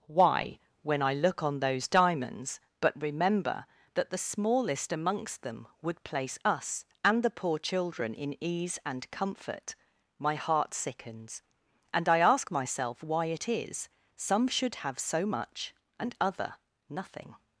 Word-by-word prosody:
Why, 175 +2 +5 0.2
when 150 -1 +1
I 135 0 +4
look 170 +4 +2
on 145 -2 0
those 130 -2 +1
diamonds, 155 -8 +3 0.2
but - - +3
remember 175 +7 +1 0.3
that 180 - 0
the 185 - -3
smallest 210 - +1
amongst 185 +7 -2
them 115 -1 -9
would 170 +1 -4
place 135 -4 -4
us - - +1 0.2
and 210 +5 +6
the 235 - +5
poor 175 -7 -2
children 170 -10 -2
in 145 +3 -6
ease 175 +2 -2
and 130 -3 -5
comfort, 195 0 -5 0.4
my 150 +2 +1
heart 155 -1 +1
sickens, 115 -4 -7 0.5
and 170 +1 +2
I 165 -1 +8
ask 250 +11 +6
myself 130 -1 -2
why 160 +1 0
it 165 +7 -3
is 230 - -3 0.3
some 215 +5 +3
should 255 -1 +1
have 140 -3 -5
so 165 +3 +1
much, 210 - -4 0.3
and 240 - -4
other 190 0 0 0.3
nothing? - - -10
160 Hz, 145 wpm, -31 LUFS, 140-185 Hz, 0.5 s, I